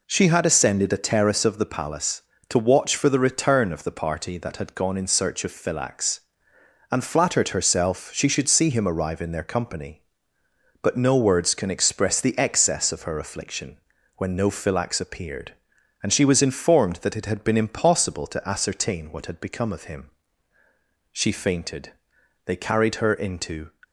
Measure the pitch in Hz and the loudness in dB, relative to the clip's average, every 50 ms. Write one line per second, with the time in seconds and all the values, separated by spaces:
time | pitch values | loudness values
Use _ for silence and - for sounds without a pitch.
0 | _ - - - 196 165 165 170 165 156 - - - 113 101 98 98 95 101 - | _ -4 4 4 6 6 6 4 4 4 4 6 4 4 4 2 2 2 0 -2
1 | - - 117 107 104 104 101 - - 113 101 107 107 - - - 76 73 76 76 | 0 0 2 4 4 4 2 2 0 0 0 0 -6 -4 -4 -8 -8 -6 -6 -6
2 | - - - - _ _ _ _ _ _ - 123 110 117 131 151 - - - - | -6 -6 -6 -8 _ _ _ _ _ _ 0 2 4 6 4 4 4 0 -4 0
3 | - 143 131 131 127 127 - - - 139 139 131 117 92 78 - - 82 - - | 2 2 2 4 2 0 0 0 2 2 4 4 2 0 -2 -6 -8 -10 -6 -4
4 | - 78 76 78 - - 90 85 - - - - 101 - _ - 92 95 95 95 | -4 -4 -4 -4 -6 -8 -8 -8 -8 -10 -6 -6 -10 -10 _ -4 -2 -2 -2 -2
5 | 95 92 - - 95 90 - - - 92 - - - 92 80 73 65 62 - - | -2 -2 -2 0 0 -2 -4 -4 -8 -8 -8 -6 -6 -6 -4 -4 -6 -8 -8 -6
6 | - - - - _ _ _ _ _ _ _ _ _ _ _ _ _ _ 123 127 | -4 -4 -4 -6 _ _ _ _ _ _ _ _ _ _ _ _ _ _ -4 -4
7 | - - - 160 175 180 - 127 107 - - 98 - - - 90 87 92 90 - | -2 0 2 2 2 2 2 0 0 0 -2 -2 0 0 2 2 2 0 0 -4
8 | - - - - - 143 - - 131 - - - 165 160 120 117 104 92 82 82 | -8 -10 -4 0 0 2 2 0 0 2 2 2 2 2 2 0 0 0 0 0
9 | 80 78 82 - 85 85 85 80 78 - - 120 120 - - 80 71 71 76 _ | -2 -4 -4 -6 -6 -6 -6 -6 -6 -2 -4 -4 -4 -4 -8 -10 -10 -12 -14 _
10 | _ _ _ _ _ _ _ _ _ _ _ _ _ _ _ _ - - - 123 | _ _ _ _ _ _ _ _ _ _ _ _ _ _ _ _ -2 0 0 2
11 | 123 127 135 131 117 101 92 87 85 - - - 104 95 90 - - - - - | 2 4 4 4 4 4 4 4 2 0 -2 -2 -4 -4 -2 0 0 -2 0 0
12 | 101 95 - - - 131 - - 139 131 - - - - 71 - - - 82 - | 0 0 0 0 0 0 0 0 -2 0 2 0 2 2 0 -2 -2 -4 -4 -4
13 | - 87 80 76 76 - - 80 - - - - - 65 - _ _ _ _ _ | -6 -6 -6 -6 -8 -8 -10 -12 -12 -10 -10 -10 -10 -12 -16 _ _ _ _ _
14 | _ _ _ _ 95 92 90 90 98 101 - - - 101 92 90 87 - - - | _ _ _ _ -4 -4 0 0 0 0 0 0 -2 0 0 0 -2 -2 -4 -6
15 | 92 - - - 92 78 69 64 - - - _ _ _ _ _ _ _ _ _ | -6 -8 -8 -10 -10 -8 -8 -10 -12 -14 -18 _ _ _ _ _ _ _ _ _
16 | - 101 - - 143 135 139 127 143 131 123 - - - 170 151 110 90 87 - | -2 -2 4 4 6 6 6 6 4 2 0 0 4 6 6 6 6 2 -2 -2
17 | - 104 - 110 104 101 110 101 - 113 110 113 110 107 - - - 165 170 - | -4 -4 -4 -4 -4 -4 -6 -2 0 2 2 2 0 0 -2 2 4 4 4 4
18 | - - 78 73 71 - - - - 90 98 - - 101 92 - - - 95 82 | 0 -4 -4 -8 -8 -6 -6 -6 -4 -4 -4 -2 -2 -4 -4 -4 -4 -4 -4 -6
19 | 76 78 80 82 - - 87 _ - 101 - - 120 110 95 78 - - 80 69 | -8 -10 -12 -10 -10 -10 -10 _ -10 -10 -4 -4 -4 -4 -4 -8 -10 -12 -12 -12
20 | 67 - _ _ _ _ _ _ _ _ _ _ _ _ _ _ _ _ _ _ | -14 -18 _ _ _ _ _ _ _ _ _ _ _ _ _ _ _ _ _ _
21 | _ _ _ - - 107 101 - - 101 90 85 87 - - 73 67 - _ _ | _ _ _ -2 -2 -2 -2 0 -2 -2 -2 -2 -6 -8 -10 -10 -12 -14 _ _
22 | _ _ _ _ _ _ _ _ _ - 92 - - - 110 110 110 113 110 - | _ _ _ _ _ _ _ _ _ -6 -6 -6 -2 0 2 4 4 2 2 0
23 | 117 110 101 - 104 98 90 85 - - 85 78 78 - _ _ _ _ | 0 0 0 0 -2 -6 -6 -6 -8 -8 -8 -10 -10 -14 _ _ _ _